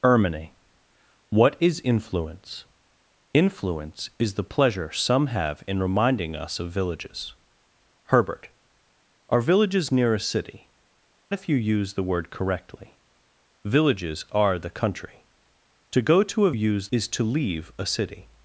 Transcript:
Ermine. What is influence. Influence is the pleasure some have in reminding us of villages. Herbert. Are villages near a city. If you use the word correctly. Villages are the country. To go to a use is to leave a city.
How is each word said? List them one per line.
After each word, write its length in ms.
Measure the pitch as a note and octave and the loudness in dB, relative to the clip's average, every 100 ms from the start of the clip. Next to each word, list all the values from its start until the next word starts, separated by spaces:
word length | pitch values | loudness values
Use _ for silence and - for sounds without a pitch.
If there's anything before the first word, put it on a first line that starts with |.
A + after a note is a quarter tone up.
Ermine. 460 | B2+ B2 F#2+ D#2 D#2+ _ _ _ _ _ _ _ _ | 6 4 4 -2 -12 _ _ _ _ _ _ _ _
What 260 | G#2 B2 - | 4 4 4
is 200 | F3 D#3 | 0 0
influence. 840 | B2+ A#2 - F2+ D#2+ F2 - - - _ _ _ _ _ _ | 0 0 0 -4 -4 -10 -16 -18 -18 _ _ _ _ _ _
Influence 720 | C#3+ F#3+ G3 F#2+ D#2+ D#2 - - _ | 2 2 0 -6 -4 -8 -12 -16 _
is 160 | A2+ | -2
the 100 | G2 | -2
pleasure 480 | G2 - C3+ F#2+ D#2 | -4 2 2 2 -6
some 360 | - - B2+ C#3+ | -4 0 0 0
have 360 | A#2 D#2 D2 - | -2 -2 -4 -6
in 120 | G2 | -2
reminding 560 | F#2+ G2 A#2+ A#2+ E2 | 0 2 2 2 -4
us 240 | D#2 D#2 - | -6 -8 -8
of 120 | F2 | -6
villages. 640 | F#2+ F#2 D#2+ - - - - _ _ _ _ _ _ | -2 -4 -4 -10 -14 -16 -18 _ _ _ _ _ _
Herbert. 440 | - B2+ F#2+ - - _ _ _ _ _ _ _ _ | 2 4 4 -6 -14 _ _ _ _ _ _ _ _
Are 120 | B2 | 0
villages 500 | A#2+ F#3+ G#3 F#3+ D#3 | 4 4 4 0 0
near 240 | B2+ A#2+ | 2 2
a 40 | G#2+ | 2
city. 520 | - G#2+ - - _ _ _ _ _ _ _ | 0 -4 -6 -16 _ _ _ _ _ _ _
If 160 | G3+ - | -8 -2
you 80 | |
use 380 | C#3 G#2+ G#2+ G2 | 0 2 0 0
the 80 | - | -4
word 300 | F#2 F2+ E2 | -2 -2 -4
correctly. 680 | - F#2+ F2+ - - - _ _ _ _ _ _ _ | -4 -2 -2 -6 -20 -20 _ _ _ _ _ _ _
Villages 600 | G#2 B2+ D#3 G2+ E2+ D#2 - | 0 2 2 0 -4 -8 -4
are 260 | G#2 G2+ F2+ | 0 2 0
the 140 | F2 | -6
country. 560 | - G#2+ F#2 - - _ _ _ _ _ _ _ | -4 -4 -4 -14 -20 _ _ _ _ _ _ _
To 100 | C3 | -2
go 220 | A2+ F3 | 4 2
to 240 | G#3 - G3 | 2 0 0
a 40 | |
use 380 | A#2 G#2+ G2+ G2 | 2 0 -2 -2
is 160 | A#2+ - | -4 -4
to 120 | - | -4
leave 500 | A2+ D3 A#2+ D#2+ D#2+ - | -2 0 -2 -4 -8 -8
a 80 | F#2 | -6
city. 440 | - G2 F#2+ - _ | -4 -4 -8 -20 _